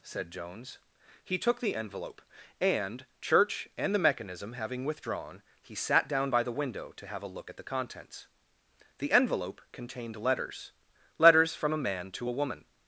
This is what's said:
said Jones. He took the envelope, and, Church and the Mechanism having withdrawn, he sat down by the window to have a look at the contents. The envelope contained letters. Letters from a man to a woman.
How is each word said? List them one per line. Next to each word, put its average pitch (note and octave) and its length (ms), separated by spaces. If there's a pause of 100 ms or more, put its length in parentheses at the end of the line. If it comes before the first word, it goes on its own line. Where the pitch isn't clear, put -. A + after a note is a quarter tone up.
said F2+ 280
Jones. F2+ 480 (440)
He F3+ 140
took A#3+ 220
the G#3+ 160
envelope, F#2+ 460 (380)
and, B2+ 460 (160)
Church - 560
and D#3+ 160
the F#3+ 120
Mechanism G2+ 480
having B2 320
withdrawn, G2 580 (180)
he - 140
sat D3 320
down C#3 240
by B2 140
the A#2 140
window F#2+ 360
to - 140
have G2 160
a F#2+ 100
look F2+ 180
at F2+ 80
the F#2 60
contents. - 680 (680)
The C#3+ 140
envelope C#3 500 (100)
contained A#2+ 440
letters. A2 560 (460)
Letters D#3+ 360
from D#3 180
a D3+ 140
man F#2 260
to A#2+ 180
a B2 40
woman. A#2+ 340 (220)